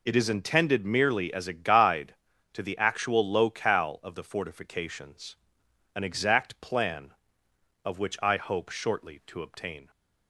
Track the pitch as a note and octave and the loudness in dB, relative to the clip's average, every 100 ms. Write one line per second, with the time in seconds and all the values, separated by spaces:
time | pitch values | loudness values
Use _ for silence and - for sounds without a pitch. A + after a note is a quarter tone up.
0 | - A#2 A2+ G#2 - D#3 E3 B2+ G2 A#2+ | 2 2 2 -2 2 2 4 2 2 2
1 | C#3 A2 F2 F#2+ F2+ E2 E2+ A2 G#2 D#2+ | 2 0 -2 -6 -8 -6 6 8 8 4
2 | D2 _ _ _ _ - G2 F#2 G#2+ - | -6 _ _ _ _ -10 -8 -2 -2 -2
3 | - A#2 G2 G#2+ A2+ - A2+ G2 D#2 - | 0 0 2 2 2 2 2 2 0 -6
4 | F#2+ F2 D#2+ G#2 E2+ - E2 - E2+ - | -12 -12 -8 -6 -6 -10 -10 -8 -8 -10
5 | C#2+ C#2 - - _ _ _ _ _ G2+ | -16 -16 -18 -18 _ _ _ _ _ -8
6 | G2 E2+ G2 A#2 - - - B2+ G2+ D#2 | -6 -2 2 2 0 -20 -4 -2 -2 -4
7 | C#2 _ _ _ _ _ _ _ G2+ F#2 | -14 _ _ _ _ _ _ _ -10 -4
8 | G2+ - G#2 G2+ - F#2+ - - A#2 G#2 | -6 -2 -2 -2 -2 -6 -6 -6 -4 -4
9 | E2+ D2 - F2+ D#2 - F#2 D2+ C2+ _ | -8 -20 -14 -12 -12 -10 -12 -12 -20 _
10 | _ _ | _ _